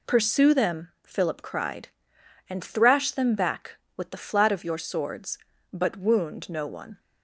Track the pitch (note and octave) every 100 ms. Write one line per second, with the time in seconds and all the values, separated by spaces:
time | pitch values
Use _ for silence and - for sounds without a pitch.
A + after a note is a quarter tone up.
0 | - A#3+ - - C#4+ C#4+ G3 D#3+ E3+ _
1 | _ - E3+ - - - D2 C#2 - _
2 | _ _ _ _ _ F#3+ - A3 A#3 C#4
3 | - - B3+ G#3 F3 - - - _ -
4 | F3+ - - G3+ G#3+ F#3+ E3+ D#3+ - E3
5 | C#3+ - - - _ _ _ F3 F3 G3+
6 | F#3+ A3+ D#3+ D#3 - D#3+ D3 E2+ - -
7 | _ _